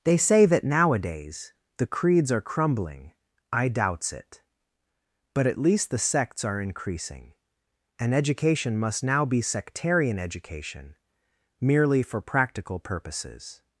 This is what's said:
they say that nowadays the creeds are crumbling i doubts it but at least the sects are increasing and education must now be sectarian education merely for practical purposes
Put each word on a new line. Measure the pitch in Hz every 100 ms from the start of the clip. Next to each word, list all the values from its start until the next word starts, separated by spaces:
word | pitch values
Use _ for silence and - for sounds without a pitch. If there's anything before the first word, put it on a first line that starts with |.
they | - 170
say | - 214 202
that | 165
nowadays | 135 151 170 113 87 78 76 - - _ _ -
the |
creeds | 131 - 175 175 135
are | 117
crumbling | - - 156 117 85 69 71 _ _ _ _
i | 120 127
doubts | 117 98 85 -
it | 67 - - _ _ _ _ _ _ _ _ _
but | 139
at | 127 98
least | 151 202 -
the | 120
sects | - 147 123 -
are | 107 101
increasing | 98 - - 85 - 67 62 _ _ _ _ _ _ -
and | 120
education | 135 147 139 156 156 123 107
must | 110 -
now | 131 139
be | 139 123
sectarian | 113 107 - - 170 175 135 101
education | 90 90 - 78 - 71 69 - _ _ _ _ _ _
merely | 127 147 147 135
for | 120 117
practical | - 139 127 - - 90
purposes | - 87 78 - 65 55 - - _ _